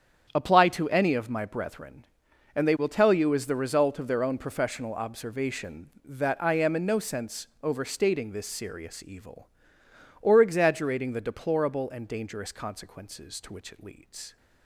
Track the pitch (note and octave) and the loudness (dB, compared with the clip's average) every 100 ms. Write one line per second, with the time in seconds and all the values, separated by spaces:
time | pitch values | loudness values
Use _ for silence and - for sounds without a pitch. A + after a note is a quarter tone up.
0 | _ _ _ D3 - F#3 F3+ F3 D#3 F3+ | _ _ _ -4 6 8 8 2 2 4
1 | F#3+ B2+ A2+ A2+ G#2 A#2+ F2 - D2 B1+ | 4 2 -2 -6 -4 -6 -6 -8 -18 -20
2 | - _ _ _ _ - D#3 D3+ D3 G#3 | -20 _ _ _ _ 0 2 2 0 6
3 | G#3+ F#3 D3+ C#3+ B2+ C3 C3 D3 C#3+ C#3 | 6 6 4 2 0 -2 2 4 4 0
4 | C3 B2 C3 C3 C#3 - B2 - A2+ G#2+ | -2 0 0 -2 -6 -2 -2 -2 -8 -6
5 | A2+ A2+ A#2 B2 C3+ - F#2+ D#2 - - | -8 -8 -10 -4 -4 -6 -10 -14 -18 -20
6 | - C3+ C#3 - E3+ D#3+ D#3 E3 F3+ G#3+ | -18 -4 -2 0 0 2 2 0 0 -2
7 | - B2+ A2+ - - _ D3+ C3 C3 - | -2 -6 -6 -10 -14 _ -4 -4 -6 0
8 | F#3+ D#3 A2+ G2+ - - G#2 E2+ E2 - | 2 2 -4 -8 -8 -10 -10 -10 -12 -14
9 | - F#2 - - - _ _ _ _ - | -16 -16 -16 -20 -20 _ _ _ _ -20
10 | - - - A3 A3 E3+ E3 D#3 D3 C3 | -20 -2 6 8 8 6 4 4 -2 -2
11 | B2+ A#2 G#2+ - - D#3+ D3+ C3+ C3 B2 | -2 -4 -6 -6 -2 0 0 -2 -6 -8
12 | A2 A2 A2 G#2+ F#2+ - A2 G#2 F#2+ - | -8 -8 -6 -8 -12 -8 -10 -10 -16 -18
13 | G2+ - F#2 - - F#2 - - G#2 - | -16 -18 -14 -16 -14 -16 -16 -18 -20 -20
14 | _ - - _ _ _ | _ -16 -16 _ _ _